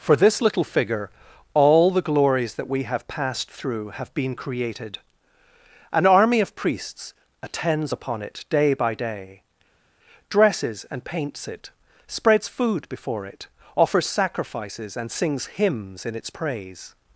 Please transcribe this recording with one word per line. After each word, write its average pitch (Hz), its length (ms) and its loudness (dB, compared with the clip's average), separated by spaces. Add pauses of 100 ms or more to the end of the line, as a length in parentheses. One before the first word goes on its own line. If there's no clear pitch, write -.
For 156 140 4
this 196 260 4
little 208 220 2
figure 107 480 -2 (420)
all 156 380 6
the 180 100 2
glories 139 540 2
that - 120 -6
we 135 160 -2
have 113 240 -6
passed 131 440 -6
through 110 380 -6
have 123 260 -10
been 131 180 -2
created: 120 640 -8 (960)
an 170 140 4
army 220 320 6
of - 160 -2
priests - 580 -6 (300)
attends 156 500 -2
upon 120 300 -6
it - 280 -12
day 147 240 4
by 117 220 0
day, 101 460 -8 (880)
dresses 185 600 2
and 127 160 -8
paints - 460 -6
it, - 220 -14 (360)
spreads 214 400 2
food 220 420 -2
before 113 360 -6
it, - 220 -16 (280)
offers 165 300 4
sacrifices 117 920 -4
and 117 120 -6
sings 147 360 -2
hymns 110 580 -4
in 113 100 -6
its - 140 -8
praise. 104 640 -8 (220)